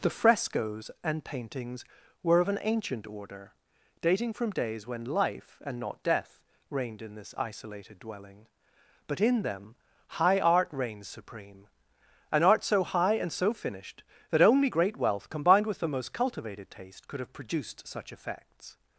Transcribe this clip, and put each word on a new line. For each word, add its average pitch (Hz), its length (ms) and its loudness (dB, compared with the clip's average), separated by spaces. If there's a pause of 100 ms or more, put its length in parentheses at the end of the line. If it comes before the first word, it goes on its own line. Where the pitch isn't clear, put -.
The 170 80 2
frescoes 113 800 2 (140)
and 156 200 -2
paintings 123 640 -8 (380)
were 170 160 6
of 180 100 2
an 202 120 0
ancient 208 440 -2
order, 101 480 -12 (480)
dating 202 320 2
from 226 160 -2
days 113 380 -4
when 117 180 -6
life 143 580 -2
and 123 160 -6
not 110 220 -6
death - 380 -2 (320)
reigned 120 320 -6
in 107 100 -12
this 104 240 -14
isolated 107 640 -8
dwelling; 101 480 -14 (600)
but 147 140 -2
in 233 220 2
them 104 320 -6 (320)
high 190 320 4
art 175 320 4
reigns 113 360 -4
supreme, 101 600 -16 (640)
an 151 100 4
art 196 220 6
so 196 200 2
high 180 300 2
and 185 180 -2
so 202 220 0
finished - 500 -10 (280)
that 156 100 4
only 262 300 6
great 185 260 2
wealth, 110 320 0
combined 180 380 6
with 214 140 -4
the 165 80 0
most 135 260 -4
cultivated 110 560 -4
taste, 95 380 -16
could 139 120 -8
have 127 140 -10
produced 135 520 -6
such - 260 -12
effects. - 680 -12 (200)